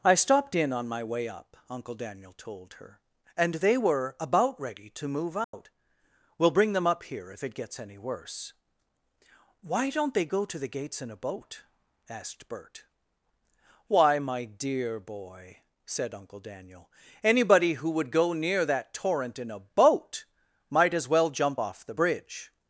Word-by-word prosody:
"I 185 -1 +8
stopped 275 +6 +4
in 155 -6 +2
on 120 -1 -4
my 115 0 -5
way 115 +1 -4
up," 115 - -15
Uncle 120 -1 -10
Daniel 100 -6 -12
told 90 0 -15
her, - - -21 0.4
"and 170 -1 +2
they 200 +9 +4
were 135 - 0
about 180 +11 +2
ready 105 -6 -10
to 145 +7 -9
move 160 +6 -4
out. 225 +2 -6 0.7
We'll 170 - +6
bring 205 +4 +3
them 185 -2 +1
up 175 - +1
here 90 - -11
if 105 - -15
it 130 -4 -6
gets 125 - -9
any 100 -4 -14
worse." 125 +5 -8 1.1
"Why 265 +3 -1
don't 295 -2 -1
they - - +2
go 195 +5 -1
to 190 -5 -7
the 135 -3 -6
gates 140 +1 -8
in 120 - -10
a - - -14
boat?" 95 - -9 0.5
asked - - -11
Bert. - - -14 1.0
"Why, 150 -2 +6
my 130 -4 -4
dear 120 +1 -5
boy," 95 -3 -15 0.2
said - - -4
Uncle 100 +1 -17
Daniel, 95 -4 -18 0.3
"anybody 210 -7 +6
who 160 +3 -4
would 160 -4 -2
go 165 +2 +3
near 165 +3 +1
that 135 -6 -2
torrent 135 -11 -2
in 120 -3 -8
a 105 - -10
boat 100 +1 +4 0.5
might 170 +3 +5
as 160 -6 -2
well 165 +2 +4
jump 145 -2 -1
off - - -5
the - - -11
bridge. - - -2
140 Hz, 170 wpm, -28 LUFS, 115-170 Hz, 1.1 s, I